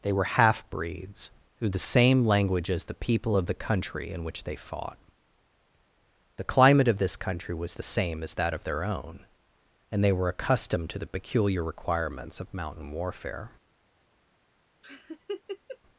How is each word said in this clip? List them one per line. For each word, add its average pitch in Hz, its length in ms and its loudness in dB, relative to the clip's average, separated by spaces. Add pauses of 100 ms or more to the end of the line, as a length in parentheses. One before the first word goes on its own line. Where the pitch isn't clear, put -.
They 101 100 -2
were 95 240 0
half 113 340 6
breeds, 87 640 -6 (280)
who 110 100 0
the 95 100 -2
same 127 460 6
language 101 440 2
as 87 160 -2
the - 80 -10
people 113 440 0
of 92 100 2
the - 80 -2
country - 560 -2
in 87 140 -6
which - 200 -8
they 78 120 -6
fought. - 420 -10 (1400)
The 104 60 -6
climate 135 440 6
of 104 100 2
this 95 180 2
country 90 380 -6
was 85 200 -6
the - 100 -6
same 85 400 0
as 80 120 -6
that 85 200 -2
of 78 80 -8
their 78 220 -4
own, 82 420 -6 (640)
and 101 140 2
they 101 80 6
were 90 160 2
accustomed 87 600 0
to - 80 -8
the 78 80 -6
peculiar 95 580 0
requirements 80 760 -4
of - 140 -10
mountain 78 380 -10
warfare. 87 580 -8 (2500)